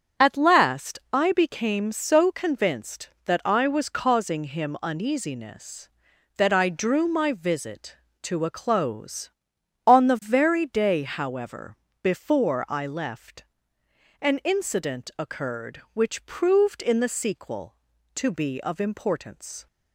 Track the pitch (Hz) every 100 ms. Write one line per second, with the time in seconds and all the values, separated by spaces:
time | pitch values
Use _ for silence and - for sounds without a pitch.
0 | _ _ 269 277 311 349 151 131 - -
1 | _ 254 339 370 330 - 233 202 214 220
2 | - 311 359 - 359 269 196 123 - -
3 | - _ - 175 - 214 277 294 - -
4 | 254 233 202 156 147 151 147 147 165 160
5 | 240 302 156 127 107 - - - - _
6 | _ _ _ - 196 190 185 160 220 285
7 | 339 320 302 208 175 160 - 98 - -
8 | _ _ - 170 160 - - 214 139 110
9 | - - - _ _ _ _ _ - 254
10 | 254 240 208 254 311 339 320 214 208 170
11 | 135 - 139 127 120 - - - _ _
12 | 185 180 - 294 196 127 - 143 143 156
13 | 143 113 - - _ _ _ _ _ _
14 | _ _ 285 277 - 392 - 196 151 127
15 | - - 156 - 135 117 117 - - 214
16 | 226 - - - 349 392 415 - - 233
17 | 240 - 226 180 - 110 90 _ _ _
18 | _ - 262 165 147 131 - 180 202 208
19 | 214 160 110 - - - - _ _